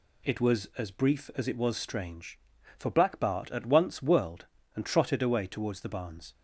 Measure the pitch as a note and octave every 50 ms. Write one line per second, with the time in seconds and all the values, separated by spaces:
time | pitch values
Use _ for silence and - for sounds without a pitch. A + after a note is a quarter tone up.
0 | _ _ _ _ - D#3 A#2+ - A#2+ A#2+ A#2+ A2 G2+ - _ - A2+ G2 - -
1 | C3+ C3+ D3 C#3+ - - - - A2+ B2+ B2+ A#2 A#2+ A#2+ G#2+ - - - - A2
2 | F#2 E2+ E2+ E2+ - - - _ _ _ _ _ _ - - _ - B2+ - D#3+
3 | F3+ F#3+ - - - G#2 F#2 F2+ - - - A#2+ - A2+ C#3+ D#3 F3+ - - -
4 | C3 C3+ F3 C#3+ F#2+ E2 E2+ E2+ - _ _ _ _ _ _ A2 G#2 - - E3
5 | C#3 - C#3+ A#2 B2+ B2 A#2+ A2 G2 F#2 - A2 G#2+ G#2+ G2 - - G2 F#2 F#2
6 | F2+ F2 D#2+ E2 - - _ _